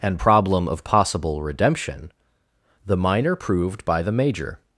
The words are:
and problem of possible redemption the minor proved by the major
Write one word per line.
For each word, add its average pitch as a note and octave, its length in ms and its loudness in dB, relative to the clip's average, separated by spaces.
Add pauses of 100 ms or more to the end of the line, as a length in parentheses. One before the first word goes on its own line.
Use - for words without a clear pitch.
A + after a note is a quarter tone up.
and F#2+ 180 -2
problem F#2+ 520 4
of - 140 -4
possible E2 600 0
redemption D2+ 680 -2 (760)
the G2 120 0
minor G#2 380 0
proved F#2 500 -2
by E2+ 160 0
the G2 120 -2
major A#2 480 -2 (160)